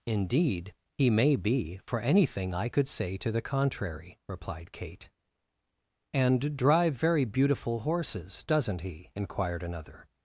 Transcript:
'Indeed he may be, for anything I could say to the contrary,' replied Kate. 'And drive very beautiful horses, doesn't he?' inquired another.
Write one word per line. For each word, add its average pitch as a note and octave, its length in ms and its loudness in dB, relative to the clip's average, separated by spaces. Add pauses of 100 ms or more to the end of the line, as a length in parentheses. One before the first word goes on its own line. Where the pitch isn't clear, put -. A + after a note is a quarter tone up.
'Indeed G#2 680 0 (240)
he C3 140 4
may A#2+ 260 6
be, F#2+ 480 -2
for A2+ 160 -4
anything A2+ 520 2
I F#2+ 160 -2
could C3+ 200 0
say F#2+ 300 -2
to A2+ 120 -2
the A2+ 100 0
contrary,' F#2 880 -4
replied E2+ 440 -8
Kate. - 380 -10 (1040)
'And C3 420 2
drive D3+ 380 4
very D#3+ 300 2
beautiful B2+ 560 0
horses, A2+ 640 -4
doesn't C3 360 0
he?' E2+ 340 -8
inquired F2+ 480 -2
another. F2 440 -8 (180)